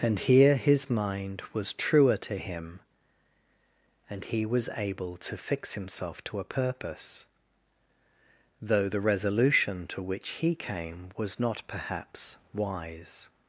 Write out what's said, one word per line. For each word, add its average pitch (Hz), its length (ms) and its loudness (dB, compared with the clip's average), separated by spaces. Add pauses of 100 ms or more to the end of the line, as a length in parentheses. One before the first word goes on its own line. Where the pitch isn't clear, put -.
And 113 140 2
here 135 380 8
his 143 340 4
mind 98 540 -2 (100)
was 104 200 -4
truer 135 440 4
to - 200 -6
him, 85 420 -8 (1300)
and 101 140 -6
he 110 220 -2
was 113 300 0
able 95 420 -4
to - 200 -8
fix - 360 -4
himself 92 520 -8
to - 140 -6
a 95 40 -4
purpose, - 840 -4 (1400)
though 104 280 4
the 101 100 0
resolution 101 880 2
to - 140 -6
which 95 280 -4
he 165 240 0
came 87 600 -6
was 107 240 -4
not, 117 280 0
perhaps, - 680 -6 (180)
wise. 87 760 -6 (180)